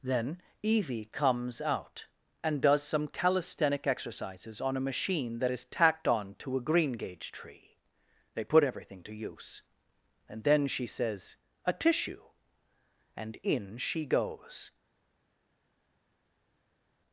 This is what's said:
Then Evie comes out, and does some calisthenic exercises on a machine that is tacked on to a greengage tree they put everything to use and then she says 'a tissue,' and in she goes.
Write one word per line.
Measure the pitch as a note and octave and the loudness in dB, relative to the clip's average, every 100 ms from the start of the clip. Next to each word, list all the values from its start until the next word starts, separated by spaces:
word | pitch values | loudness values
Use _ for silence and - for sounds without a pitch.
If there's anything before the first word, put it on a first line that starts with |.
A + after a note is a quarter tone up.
Then | B2+ B2+ A#2 F3+ _ _ | 0 0 -2 -6 _ _
Evie | G#3+ A3 D3+ A#2 | 2 2 2 -6
comes | G#2+ - C#3+ B2 B2 A#2 | -6 2 2 2 -2 -2
out, | D3+ A#2+ - - - _ _ _ | 0 -2 -4 -18 -20 _ _ _
and | D#3 D3 | -2 4
does | C#3+ D3 | 4 4
some | - D3+ D3+ | 2 0 -2
calisthenic | - F3+ F#3 D3+ - D3 C#3+ | 0 0 2 0 2 0 2
exercises | C#3+ B2+ B2 - G2 F#2 A2+ A2 | 0 -2 -2 -6 -8 -8 -10 -4
on | C3+ | -2
a | C3 | -2
machine | C3+ B2 - F3 B2 A#2 | 0 0 2 0 -2 0
that | B2+ | 0
is | B2+ - | 0 -4
tacked | - E3 - C#3+ | 4 4 4 0
on | A2+ G2 F#2+ | 0 -2 -10
to | C3+ B2+ | -4 -4
a | |
greengage | B2 E3+ D3+ A2+ G#2 F2 - | 2 2 2 -4 -8 -8 -10
tree | - D#2+ - _ _ _ _ _ _ _ | -10 -14 -18 _ _ _ _ _ _ _
they | - | -8
put | G#2+ D#3 | 4 6
everything | C#3 G#2+ - F#2+ | 6 -2 -12 -14
to | F2 | -12
use | G#2+ G#2 D#2+ - - _ _ _ _ _ _ - | -8 -8 -6 -6 -6 _ _ _ _ _ _ -14
and | A2 | -2
then | C#3+ D3 | 2 4
she | C#3 - A#2+ | 2 0 -2
says | - A#2 G2+ - - _ _ | 0 -2 -2 -6 -8 _ _
'a | - | -4
tissue,' | F3+ E4 D#4+ - C2+ - _ _ _ _ _ _ _ _ - | 2 2 2 0 -6 -16 _ _ _ _ _ _ _ _ -10
and | A2 A2 | -10 -6
in | G3+ C3+ G2 A#2 | -2 -2 -2 -6
she | - E3+ | -4 -4
goes. | C#3 C3 G#2 D#2 - - - _ _ _ _ _ _ _ _ _ _ _ _ _ _ _ _ _ _ _ _ _ _ _ _ | 0 0 0 -6 -8 -6 -6 _ _ _ _ _ _ _ _ _ _ _ _ _ _ _ _ _ _ _ _ _ _ _ _